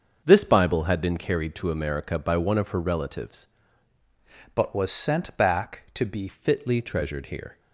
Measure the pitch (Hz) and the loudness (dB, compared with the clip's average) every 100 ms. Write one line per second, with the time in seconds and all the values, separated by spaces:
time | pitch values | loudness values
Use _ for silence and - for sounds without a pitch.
0 | _ _ 147 202 - 104 90 82 80 87 | _ _ 6 6 8 6 6 2 0 0
1 | 87 85 - 87 80 - 90 80 76 73 | 0 -2 -2 -2 -2 -4 -4 -2 -2 -4
2 | - 82 80 85 87 107 98 95 85 82 | -4 -4 0 0 2 0 0 -2 -2 -4
3 | 73 - 57 - - _ _ _ _ _ | -4 -8 -12 -14 -20 _ _ _ _ _
4 | _ _ _ - - - - 101 95 - | _ _ _ -20 -6 -2 -2 -2 -2 -2
5 | - 156 - - 98 87 101 - - - | -2 -2 -4 2 2 2 -4 -16 -16 -6
6 | 107 104 98 - - 143 123 120 117 87 | -4 -4 -8 -4 -2 0 0 -2 -2 -4
7 | 73 71 - 73 - - _ | -4 -6 -8 -10 -12 -20 _